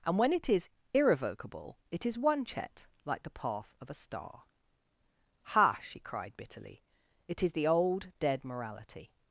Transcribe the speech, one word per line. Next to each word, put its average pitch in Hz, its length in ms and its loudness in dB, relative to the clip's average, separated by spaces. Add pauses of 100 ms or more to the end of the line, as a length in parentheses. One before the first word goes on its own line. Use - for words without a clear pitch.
And 185 140 2
when 247 160 4
it 339 160 -2
is 190 200 2 (240)
irrevocable, 135 840 2 (140)
it 175 140 -6
is 233 120 -2
one 285 260 2
chet, - 440 -8 (180)
like 143 160 -2
the - 80 -12
path 110 500 -6
of 131 80 -16
a 147 120 -10
star." - 460 -10 (960)
"Ha!" 180 400 4
she - 160 -14
cried 104 360 -8
bitterly. 101 460 -14 (460)
"It 175 160 -2
is 170 100 0
the 151 140 2
old 180 500 4
dead 135 260 0
morality." 117 680 -8 (200)